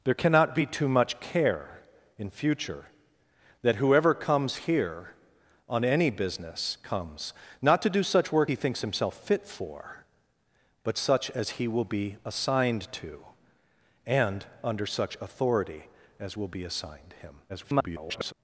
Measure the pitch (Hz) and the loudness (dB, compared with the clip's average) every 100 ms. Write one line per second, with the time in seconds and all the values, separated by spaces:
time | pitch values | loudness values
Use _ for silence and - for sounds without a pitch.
0 | - 127 170 160 156 165 147 - 143 131 | 0 2 6 6 6 2 -2 0 2 4
1 | 120 - - 175 143 82 73 - - _ | 2 -2 -4 2 2 2 -6 -18 -20 _
2 | _ - 101 - 151 143 - 73 - _ | _ -10 -10 -2 -2 0 -4 -10 -14 _
3 | _ _ _ _ _ _ 120 107 135 139 | _ _ _ _ _ _ 0 4 6 6
4 | 165 147 - 143 135 - - 165 90 82 | 6 2 2 2 2 -4 0 0 0 -6
5 | 90 - _ _ _ _ - 117 123 147 | -14 -20 _ _ _ _ -4 0 2 2
6 | 165 101 95 87 82 - - - - 101 | 2 0 -4 -4 -10 -8 -8 -8 -4 -4
7 | 85 76 - - - - 135 170 214 190 | -4 -12 -14 -14 -20 0 4 4 2 0
8 | 185 190 - 156 147 135 139 117 113 - | 2 2 4 2 2 0 -2 -2 -4 -2
9 | 101 - - 202 - - 87 73 - - | -2 -4 -2 -2 -2 -10 -10 -10 -14 -18
10 | _ _ _ _ _ _ _ _ - - | _ _ _ _ _ _ _ _ -4 -2
11 | - 135 - 127 107 - 120 113 107 104 | 2 2 2 -6 -6 -2 -2 0 0 -2
12 | 101 98 117 - - 135 127 113 95 - | -4 -6 -10 -4 0 2 2 0 -6 -12
13 | 82 73 - _ _ _ _ _ _ _ | -12 -14 -18 _ _ _ _ _ _ _
14 | - 135 110 98 - - 120 107 104 - | -2 2 2 -2 -10 -6 -4 -4 -4 -2
15 | 101 - 104 - 127 117 85 78 - - | -4 -4 -12 -2 2 2 0 -8 -16 -20
16 | - _ 98 107 98 92 87 - 82 76 | -20 _ -10 -6 -6 -6 -8 -8 -10 -14
17 | 87 - 80 69 _ 95 - 143 92 82 | -20 -18 -18 -18 _ -14 0 0 0 -6
18 | 80 - - - | -8 -8 -10 -10